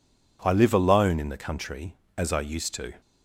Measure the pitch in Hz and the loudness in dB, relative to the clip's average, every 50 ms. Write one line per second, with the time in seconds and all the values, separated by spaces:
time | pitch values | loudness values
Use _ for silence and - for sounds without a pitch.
0 | _ _ _ _ _ _ _ _ - 92 92 101 120 120 117 98 92 90 98 104 | _ _ _ _ _ _ _ _ 0 0 4 4 4 4 4 2 4 6 6 6
1 | 104 95 85 78 73 73 69 - - - 80 73 - - 69 67 80 85 - _ | 4 2 0 0 -4 -6 -8 -10 -8 -8 -8 -8 -8 -10 -12 -12 -12 -14 -16 _
2 | _ _ _ - 90 78 82 76 73 73 78 85 - - - - 67 60 60 - | _ _ _ -6 -4 -2 -2 -4 -4 -4 -8 -6 -6 -8 -8 -10 -12 -12 -14 -18
3 | _ _ _ _ | _ _ _ _